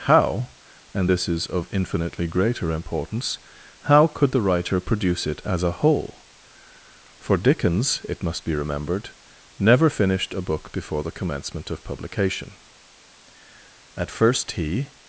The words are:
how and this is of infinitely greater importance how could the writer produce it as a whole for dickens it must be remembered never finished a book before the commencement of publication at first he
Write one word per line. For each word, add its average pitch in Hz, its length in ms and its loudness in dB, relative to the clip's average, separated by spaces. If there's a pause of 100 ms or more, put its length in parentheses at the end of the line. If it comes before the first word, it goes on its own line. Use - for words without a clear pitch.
how 117 440 4 (460)
and 92 160 4
this 90 180 2
is 85 180 -2
of 85 260 -4
infinitely 87 540 -2
greater 90 460 0
importance 80 680 -6 (440)
how 147 260 6
could 139 240 0
the 123 100 2
writer 92 380 2
produce 95 480 0
it 73 160 -4
as 90 180 -2
a 87 220 0
whole 147 400 0 (960)
for - 180 0
dickens 101 720 0
it - 160 -6
must 82 220 -6
be 78 100 0
remembered 73 540 -4 (500)
never 127 300 6
finished 95 440 0
a 95 80 -4
book 80 300 -6
before 78 320 -4
the 82 80 -6
commencement 78 580 -8
of - 140 -8
publication - 720 -4 (1400)
at 90 120 -6
first - 420 0
he 92 380 -4 (180)